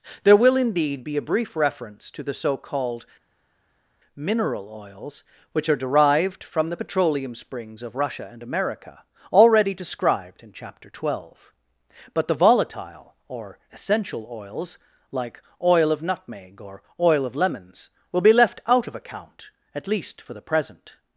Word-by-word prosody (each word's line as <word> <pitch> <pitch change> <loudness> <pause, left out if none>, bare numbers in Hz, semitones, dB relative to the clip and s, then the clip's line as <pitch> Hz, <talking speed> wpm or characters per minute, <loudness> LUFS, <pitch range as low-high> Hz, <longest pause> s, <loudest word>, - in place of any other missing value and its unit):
There 205 +1 +10
will 255 +5 +6
indeed 165 - -1
be 150 +2 -5
a - - +1
brief 225 -5 -2
reference 125 -9 -3
to - - -10
the 140 - -5
so 135 +1 0
called" 125 -5 -5 1.1
mineral" 175 - -3
oils, 100 +8 -10 0.3
which 155 0 -1
are 155 -2 +3
derived 150 +7 +3
from 160 -1 -2
the 170 - -5
petroleum 150 -10 -1
springs 115 -2 -10
of 120 -1 -10
Russia 145 0 -4
and 120 0 -18
America, 120 - -5 0.3
already 215 -1 +7
described 180 -2 0
in - - -21
chapter - - -15
twelve., - - -7 0.6
but - - -1
the" - - 0
volatile" - - +2
or" - - -11
essential" 200 - -1
oils, 115 - -5 0.3
like 125 -3 -7 0.2
oil 165 -3 +5
of 155 +1 -2
nutmeg 100 - -7
or 95 -1 -15 0.2
oil 155 -6 +4
of 125 - -7
lemons, 100 - -2 0.2
will 180 0 0
be 215 +1 +9
left 240 -3 +4
out 245 -1 +4
of - - -10
account, - - -13 0.2
at - - -8
least 210 -4 -1
for 120 - -13
the 105 - -15
present. 155 - -3
150 Hz, 155 wpm, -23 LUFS, 120-185 Hz, 1.1 s, There